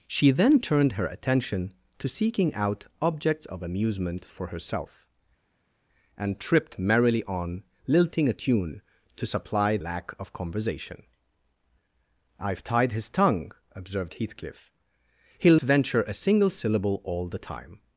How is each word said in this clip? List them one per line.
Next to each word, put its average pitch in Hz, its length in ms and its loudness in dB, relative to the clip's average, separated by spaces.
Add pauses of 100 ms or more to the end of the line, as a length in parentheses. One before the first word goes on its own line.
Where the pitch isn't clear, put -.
She - 240 4
then 233 280 6
turned 143 340 2
her 95 120 -2
attention 104 680 -2 (260)
to - 80 -4
seeking 208 460 0
out 104 340 -4 (140)
objects 156 460 -2
of 87 160 -8
amusement 90 640 -4
for - 220 -10
herself, 85 600 -8 (1120)
and 101 220 -4
tripped - 380 0
merrily 113 460 2
on, 90 400 -6 (220)
lilting 165 420 2
a 113 60 0
tune 101 480 -2 (360)
to - 80 -4
supply 104 520 0
lack 87 400 -8
of - 140 -10
conversation. 90 720 -6 (1400)
"I've 98 240 -4
tied 120 260 0
his 110 180 -4
tongue," 120 440 0 (200)
observed 92 420 -6
Heathcliff. - 580 -10 (640)
"He'll 165 220 8
venture 127 420 2
a 101 100 -4
single 101 380 2
syllable 101 520 0
all 90 240 -4
the 92 120 -8
time! - 420 -12 (160)